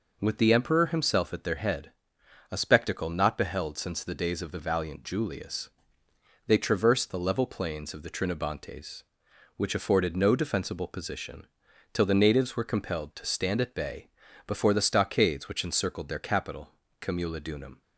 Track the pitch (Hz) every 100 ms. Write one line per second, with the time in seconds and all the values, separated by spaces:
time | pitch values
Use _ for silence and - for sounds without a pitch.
0 | _ _ 104 107 110 117 123 160 170 165
1 | - 98 87 - - 78 104 76 - _
2 | _ _ _ - _ 90 - 120 - 95
3 | 82 85 101 - 95 95 80 76 90 85
4 | - 78 87 85 85 82 80 82 80 71
5 | - 95 107 69 - - - _ _ _
6 | _ _ _ _ - 107 - 101 110 131
7 | - 90 90 107 127 - 87 78 76 80
8 | 78 - 90 82 78 73 - 65 - -
9 | _ _ _ _ _ - 101 98 - 98
10 | 90 85 101 127 156 98 - 85 90 -
11 | - - - 80 - _ _ _ _ -
12 | 98 98 104 120 123 - - 107 - 85
13 | 73 - - - 92 107 123 - 71 -
14 | - _ - - - 101 107 104 - 107
15 | 98 - 98 71 - - 87 - 95 -
16 | 73 76 - 98 - 73 73 _ _ _
17 | - 90 85 80 76 73 67 65 _